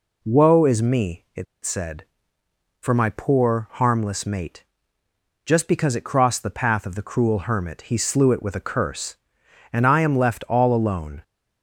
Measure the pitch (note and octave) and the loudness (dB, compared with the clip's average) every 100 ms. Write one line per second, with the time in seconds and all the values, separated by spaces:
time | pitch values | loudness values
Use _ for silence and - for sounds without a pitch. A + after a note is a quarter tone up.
0 | _ _ A2 B2+ D#3 E3 D3 A2 A#2 B2+ | _ _ 0 4 6 6 4 2 2 0
1 | F#2+ E2 _ - F#2 _ - G#2 E2 D#2 | -2 -6 _ -14 -14 _ -8 -6 -8 -10
2 | _ _ _ _ _ _ _ _ - A#2+ | _ _ _ _ _ _ _ _ -2 0
3 | A2 - - C3+ A#2+ A2+ A2 - B2 A#2 | 0 -4 0 2 2 0 -4 -2 0 0
4 | G#2 G2 G#2 G2+ E2 - _ _ _ _ | -2 -6 -6 -6 -8 -14 _ _ _ _
5 | _ _ _ _ - D#3+ - F3+ D3+ A#2 | _ _ _ _ 0 0 2 0 0 -2
6 | - C#3 B2+ - G#2 - B2 G#2+ G2+ F2+ | -2 2 2 0 -8 -4 -2 -2 -4 -10
7 | - - A#2 G#2+ G#2+ A2 F2 D2+ - A#2 | -6 -2 0 0 -2 -4 -4 -10 -6 -4
8 | - C3+ C3+ A#2 G2+ F#2+ - B2+ D#2+ - | -2 2 2 2 -2 -8 -6 -4 -4 -6
9 | - - _ _ _ _ _ A#2 B2+ D3+ | -12 -14 _ _ _ _ _ 0 2 2
10 | D#3 C3+ B2 - - A#2+ B2 A#2 A2 F#2 | 2 2 0 -2 -4 0 2 2 0 -2
11 | D2+ D2 _ _ _ _ | -8 -14 _ _ _ _